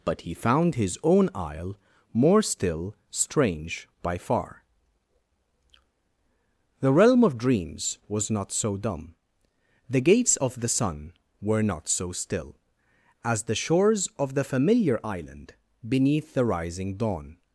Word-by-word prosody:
But - - -3
he 85 - -9
found 150 - +2
his 100 -7 -2
own 185 +4 +5
isle 90 +3 -9 0.4
more 160 - +6
still 95 - -3
strange 80 0 -1
by 85 +1 -4
far. - - -4 2.2
The 135 - +3
realm 235 - +7
of 190 - +3
Dreams 110 - -2
was 105 +1 -3
not 100 -3 -3
so 100 +1 -1
dumb, 85 -4 -7 0.8
the 135 - +3
Gates 205 - +6
of 130 -3 -4
the 120 - -3
Sun 85 - -2 0.3
were 110 +1 0
not 85 -6 -3
so 90 +2 0
still, 90 - -6 0.7
as 115 -3 -1
the 110 - -3
shores 190 - +2
of 140 -1 -3
the 140 -1 0
familiar 210 - +2
island 75 -10 -11 0.3
beneath 140 +4 +1
the 130 - +2
rising 95 -1 -4
dawn. 85 -8 -5
110 Hz, 135 wpm, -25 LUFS, 90-140 Hz, 2.2 s, realm